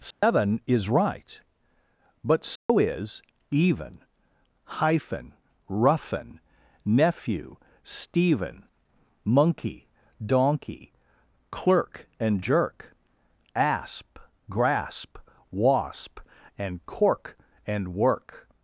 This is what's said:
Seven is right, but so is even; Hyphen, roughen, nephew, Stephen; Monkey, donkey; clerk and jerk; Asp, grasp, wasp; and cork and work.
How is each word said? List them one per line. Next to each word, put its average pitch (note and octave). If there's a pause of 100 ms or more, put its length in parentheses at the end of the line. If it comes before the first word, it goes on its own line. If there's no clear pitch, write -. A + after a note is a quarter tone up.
Seven A2+
is A2+
right, - (800)
but D#3
so -
is F2+ (300)
even; C#3+ (640)
Hyphen, D3+ (340)
roughen, A2+ (440)
nephew, A2 (260)
Stephen; A#2+ (580)
Monkey, C#3 (300)
donkey; C3 (600)
clerk - (120)
and G#2+
jerk; C3 (580)
Asp, A#2+ (300)
grasp, A#2+ (340)
wasp; G#2+ (360)
and F#2
cork - (280)
and G2+
work. - (160)